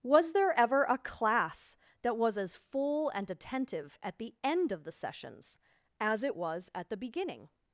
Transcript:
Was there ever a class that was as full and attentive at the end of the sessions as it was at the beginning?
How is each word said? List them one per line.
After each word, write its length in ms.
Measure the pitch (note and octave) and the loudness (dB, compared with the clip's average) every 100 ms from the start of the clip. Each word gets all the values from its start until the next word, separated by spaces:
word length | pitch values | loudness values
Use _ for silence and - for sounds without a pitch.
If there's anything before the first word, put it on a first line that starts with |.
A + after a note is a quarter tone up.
Was 300 | B3 D4 E4 | 8 6 6
there 260 | G4 G4 A#3+ | 4 4 6
ever 260 | A#3+ C4+ | 4 4
a 140 | - C4 | 4 0
class 760 | - - A3 A3+ D#3+ - - - _ _ | -2 0 2 2 0 -4 -10 -12 _ _
that 140 | A#3+ A3+ | -2 2
was 220 | A3+ G3+ | 2 2
as 180 | F#3+ - | -4 -6
full 540 | _ C4+ C#4+ D4 D4+ | _ -2 0 0 0
and 200 | G3+ G3 | -2 -6
attentive 680 | F3 - C4 C4 D#3+ D3 - | -8 -6 -4 -2 -4 -8 -10
at 160 | - - | -10 -8
the 160 | A3+ _ | -14 _
end 300 | C4+ E4+ E4 | -2 0 0
of 120 | F3 | -2
the 80 | D3+ | -6
sessions 680 | - - - A3+ - - - _ _ _ _ | -8 -8 -8 -14 -14 -16 -16 _ _ _ _
as 240 | G#3+ A3 | 0 0
it 120 | C4+ G3+ | -2 -2
was 340 | E3 E3 - | -4 -4 -6
at 140 | F#3 E3+ | -10 -6
the 80 | G#3+ | -8
beginning? 540 | A#3+ D4+ F#4 A#2+ C#3+ _ _ | -6 -4 -6 -8 -18 _ _